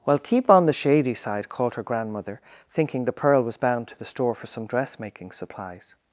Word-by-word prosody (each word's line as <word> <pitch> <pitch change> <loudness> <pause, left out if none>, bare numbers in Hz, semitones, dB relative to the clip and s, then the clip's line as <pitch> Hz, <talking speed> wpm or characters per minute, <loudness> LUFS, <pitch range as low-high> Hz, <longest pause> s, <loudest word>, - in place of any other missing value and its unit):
"Well, 145 +1 +4
keep 245 - -1
on 185 -3 +9
the 150 - +4
shady 145 -3 +3
side," 105 -1 -6
called 120 -2 -3
her - - -7
grandmother, 110 -3 -6 0.3
thinking 140 -6 -2
the 125 - 0
pearl 140 -1 +3
was 115 -1 -7
bound 120 -3 -1
to - - -17
the - - -12
store 125 -3 -2
for - - -14
some 115 -2 -6
dressmaking 110 -6 -6
supplies. 95 -3 -13
125 Hz, 205 wpm, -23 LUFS, 110-145 Hz, 0.3 s, on